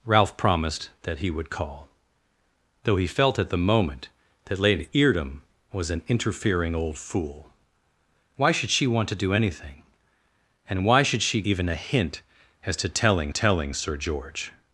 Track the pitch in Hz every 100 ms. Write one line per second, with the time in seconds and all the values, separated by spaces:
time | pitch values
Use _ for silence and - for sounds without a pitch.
0 | 113 107 98 - 107 87 80 - - _
1 | - 80 98 78 80 - 76 71 - _
2 | _ _ _ _ _ _ _ _ - 95
3 | 90 - 135 123 117 90 90 113 82 69
4 | - _ _ _ - 95 101 90 - 143
5 | 143 90 69 71 _ _ _ 98 82 82
6 | - 120 113 - 110 90 82 82 80 73
7 | - 101 76 71 - _ _ _ _ _
8 | _ _ _ - 147 170 113 - 135 117
9 | 104 92 95 104 107 80 76 - _ _
10 | _ _ _ _ _ _ - 92 98 127
11 | 139 117 - 113 98 95 90 80 - 135
12 | 90 - _ _ _ _ - 90 - -
13 | 113 92 73 - 110 90 71 69 - 80
14 | 85 73 69 - - - _